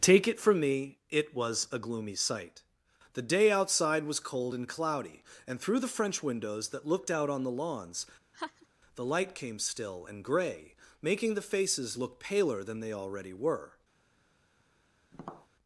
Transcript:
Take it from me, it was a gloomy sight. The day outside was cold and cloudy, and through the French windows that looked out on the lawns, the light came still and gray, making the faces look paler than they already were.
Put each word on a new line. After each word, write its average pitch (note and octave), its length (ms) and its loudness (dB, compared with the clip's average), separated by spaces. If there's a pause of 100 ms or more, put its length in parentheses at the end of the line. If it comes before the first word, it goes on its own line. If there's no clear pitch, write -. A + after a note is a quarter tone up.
Take F#3+ 260 8
it A3 120 -2
from G3+ 200 6
me, C#3 380 0 (140)
it D3+ 240 0
was A#2 360 0
a C3 60 -6
gloomy A2 380 -6
sight. F#2+ 480 -4 (500)
The B2+ 80 -4
day F#3+ 300 6
outside E3 540 4
was D3 140 -2
cold B2+ 360 -2
and B2 120 -4
cloudy, D3+ 580 -4 (220)
and B2+ 140 -6
through A#3 200 2
the B3 140 -4
French G3+ 300 -2
windows A2 460 -4
that C#3 180 -8
looked F#3 220 0
out D3+ 180 2
on C#3 160 -2
the B2+ 80 -2
lawns, B2 540 -6 (880)
the B2+ 80 -6
light F3 320 -2
came A#2 240 -10
still F#2+ 460 -6
and G2+ 200 -12
gray, A#2+ 520 -2 (260)
making G#3 320 0
the G3+ 80 -2
faces C#3 560 -2
look B2 220 -4
paler D#3 440 0
than A2 160 -6
they A2 140 -6
already G2 400 -6
were. G#2+ 460 -4 (1900)